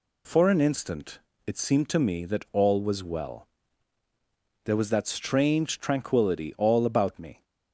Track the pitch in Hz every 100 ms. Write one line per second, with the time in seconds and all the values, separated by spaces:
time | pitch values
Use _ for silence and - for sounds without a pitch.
0 | _ _ - 160 185 190 147 147 - 80
1 | - - _ _ - - - 139 151 170
2 | 120 85 87 104 - 101 101 101 104 98
3 | 90 82 69 57 - _ _ _ _ _
4 | _ _ _ _ _ _ - 107 104 107
5 | - - - 135 143 156 156 - - 139
6 | - 123 104 82 78 - 107 117 120 113
7 | 98 - 80 - _ _ _